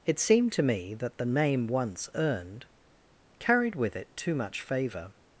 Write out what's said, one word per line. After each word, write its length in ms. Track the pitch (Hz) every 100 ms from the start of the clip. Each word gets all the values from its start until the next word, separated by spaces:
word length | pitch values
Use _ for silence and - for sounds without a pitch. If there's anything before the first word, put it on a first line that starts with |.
It 140 | - 151
seemed 320 | - 226 240
to 100 | -
me 300 | 139 104 90
that 220 | 110 120 -
the 80 |
name 420 | 120 131 151 131 113
once 420 | 127 120 90 -
earned 500 | - 156 107 87 107 - _ _ _ _ _ _ _
carried 360 | - 240 240
with 200 | 175 110
it 200 | 92 -
too 200 | - -
much 260 | 151 101 -
favour. 520 | - 131 131 92 87 - _ _